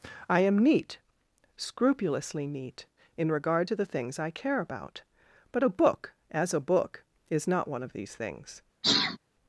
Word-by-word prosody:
I 175 0 +5
am 195 +2 +5
neat, 300 - +4 0.6
scrupulously 250 - -1
neat, 135 -3 -10 0.3
in 160 -1 0
regard 165 +4 +1
to 220 - -1
the 205 -2 -1
things 130 -6 -6
I 155 0 -4
care 275 +9 -2
about; - - -10 0.5
but 250 +1 +1
a 250 - +2
book, 305 -3 +3 0.2
as - - -1
a - - +1
book, - - 0 0.3
is 155 +1 -1
not 180 -2 +1
one 130 -4 -6
of 130 - -10
these 100 -1 -11
things. - - -10
175 Hz, 160 wpm, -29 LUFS, 150-250 Hz, 0.6 s, I